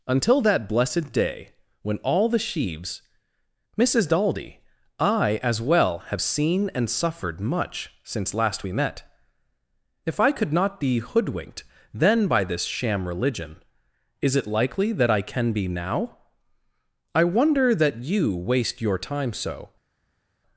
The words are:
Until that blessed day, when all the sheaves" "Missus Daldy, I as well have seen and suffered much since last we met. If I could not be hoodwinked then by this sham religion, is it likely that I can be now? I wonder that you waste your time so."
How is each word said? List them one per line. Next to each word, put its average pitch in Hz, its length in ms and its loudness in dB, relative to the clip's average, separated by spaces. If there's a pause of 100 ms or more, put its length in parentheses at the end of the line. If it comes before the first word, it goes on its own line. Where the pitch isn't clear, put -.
Until 214 340 4
that 185 260 2
blessed 123 440 0
day, 82 380 -2 (340)
when 107 140 -2
all 180 300 0
the 226 120 2
sheaves" 90 640 -6 (760)
"Missus 226 300 2
Daldy, 139 540 -2 (380)
I 156 440 2
as 113 180 0
well 113 460 2
have 98 140 -4
seen 175 500 0
and 123 180 -2
suffered 92 520 -4
much 139 520 -4 (120)
since 101 300 -4
last 110 300 -2
we 95 100 -6
met. 123 320 -4 (1000)
If - 160 -4
I 233 120 4
could 156 200 -2
not 190 280 0
be 127 180 0
hoodwinked 110 680 -4 (300)
then 196 340 4
by 110 160 4
this 90 200 -4
sham 101 440 -2
religion, 87 540 -4 (580)
is 135 160 2
it 135 100 0
likely 131 460 0
that 127 180 2
I 104 120 2
can 117 300 -2
be 104 140 0
now? 92 520 -4 (960)
I 165 100 4
wonder 254 500 4
that 151 220 2
you 127 400 0
waste 113 460 0
your 101 160 0
time 143 340 -4
so." - 380 -8 (880)